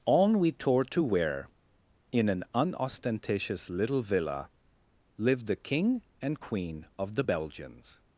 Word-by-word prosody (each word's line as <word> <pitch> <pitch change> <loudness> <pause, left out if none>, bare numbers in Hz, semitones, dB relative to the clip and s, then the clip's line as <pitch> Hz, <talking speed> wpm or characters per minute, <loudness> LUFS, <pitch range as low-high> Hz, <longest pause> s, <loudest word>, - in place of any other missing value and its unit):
On 205 +3 +7
we 170 -3 +5
tore 130 -4 +3
to 170 +7 +1
where, 85 - 0 0.6
in 115 -3 +3
an 95 -3 0
unostentatious 115 - -1
little 130 +9 0
villa, 80 - -1 0.7
lived 125 +1 +2
the - - -1
King 215 - +1 0.2
and 145 +2 -2
Queen 85 - -6
of 95 +2 -4
the 140 - +2
Belgians. 75 - -4
110 Hz, 130 wpm, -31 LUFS, 90-140 Hz, 0.7 s, On